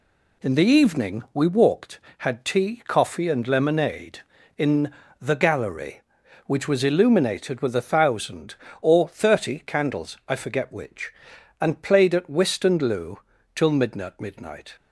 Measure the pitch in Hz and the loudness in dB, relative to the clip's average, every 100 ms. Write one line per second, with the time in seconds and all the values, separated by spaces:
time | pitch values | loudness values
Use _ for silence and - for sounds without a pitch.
0 | _ _ _ _ 139 131 202 294 262 151 | _ _ _ _ -2 2 4 6 4 2
1 | 101 104 - - 165 196 175 - - - | -4 -6 -8 0 0 4 4 2 -12 -20
2 | - _ 135 117 - 196 196 233 - - | -20 _ -6 -6 -2 0 -2 -6 0 0
3 | 135 - 170 135 117 131 147 156 139 80 | 0 -2 -2 -2 0 0 2 0 -2 -4
4 | - - _ _ _ - 147 147 147 - | -16 -20 _ _ _ -2 0 2 0 -6
5 | _ _ 127 143 165 147 107 78 71 - | _ _ -4 0 0 0 -4 -8 -12 -14
6 | _ _ _ - - 139 147 135 139 151 | _ _ _ -20 -4 -4 -2 -2 0 4
7 | 240 214 123 98 - 123 135 120 - 160 | 4 4 2 -2 -8 -4 -2 -2 -2 2
8 | 156 110 - 90 76 - - - 156 170 | 2 0 -8 -14 -18 -20 -20 -2 4 4
9 | 160 - 214 214 - 147 - 151 143 107 | 4 0 2 2 0 -10 -6 -4 -2 -4
10 | 80 - - 131 117 127 - 107 71 - | -10 -16 -8 -6 -4 -6 -6 -12 -14 -16
11 | - _ - - _ _ 160 156 - 196 | -18 _ -20 -20 _ _ -4 -4 2 4
12 | 185 175 180 143 190 - 185 175 127 98 | 4 2 -2 -2 -2 0 0 0 0 -4
13 | 82 98 _ _ _ - 160 143 120 101 | -8 -14 _ _ _ -2 0 2 0 -4
14 | 95 _ 107 95 85 76 - - _ | -12 _ -14 -12 -16 -16 -18 -20 _